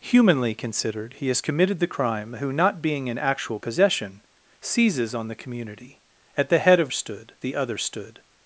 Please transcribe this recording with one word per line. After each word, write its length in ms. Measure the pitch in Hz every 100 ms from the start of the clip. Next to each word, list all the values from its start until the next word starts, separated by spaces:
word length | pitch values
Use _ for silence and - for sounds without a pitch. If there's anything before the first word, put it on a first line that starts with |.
Humanly 540 | - 247 220 143 120
considered, 600 | 110 117 - 113 107 113 -
he 100 | 131
has 140 | 123
committed 380 | - 147 185 180
the 80 | 170
crime 500 | - 123 107 107 117
who, 120 | 139
not 300 | 139 190 175
being 260 | 151 143 127
in 100 | 120
actual 420 | 151 135 - 107
possession, 640 | 117 120 190 - 98 101 _ _ _ _
seizes 520 | - - 233 143 113
on 140 | 120 113
the 80 |
community, 640 | 113 131 120 113 107 135 - _ _ _ -
at 120 | 139
the 100 | 165
head 200 | 180 180
of 140 | 139
stood 440 | - - 104 113 _
the 140 | 127
other 220 | 147 123 107
stood. 440 | - 110 101 113 _ _